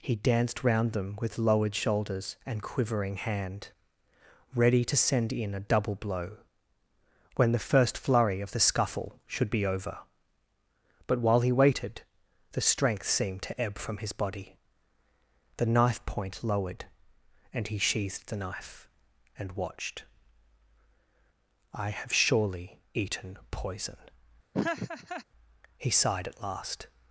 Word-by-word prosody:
He 125 - -1
danced 120 +2 +1
round 115 -2 +3
them 100 -1 -4
with 115 - -4
lowered 110 -2 +3
shoulders 100 -3 -1
and 110 -6 -6
quivering 105 -5 -2
hand, 100 -1 -5 0.9
ready 120 0 +5
to 145 - -1
send 125 -4 +4
in 105 -4 -3
a 100 - -5
double 105 0 +1
blow 95 0 -6 1.0
when 120 -3 +5
the 120 -2 0
first 130 -4 +5
flurry 115 -7 +3
of 100 - -7
the - - -3
scuffle - - +3
should - - -2
be 105 -2 0
over; 95 +1 -3 1.1
but 125 - +2
while 115 +1 +5
he 125 +1 +3
waited 135 +2 +3 0.5
the - - -2
strength - - +3
seemed 95 -1 +1
to 125 - -6
ebb 105 -4 -3
from 105 +2 -6
his 105 -2 -5
body, 100 -1 -5 1.0
the 120 - +1
knife 120 0 +3
point 95 +2 -6
lowered, 100 -4 -2 0.7
and - - -3
he 105 - -4
sheathed 100 0 0
the 110 - -6
knife 95 -2 -9 0.5
and 95 -2 -9
watched. 90 -2 -6 1.7
"I 105 -1 -4
have 105 - -7
surely 95 -3 +3
eaten 95 -3 -4
poison," - - -6 1.8
he - - -2
sighed - - +4
at - - -13
last. - - -6
105 Hz, 130 wpm, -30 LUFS, 100-120 Hz, 1.8 s, ready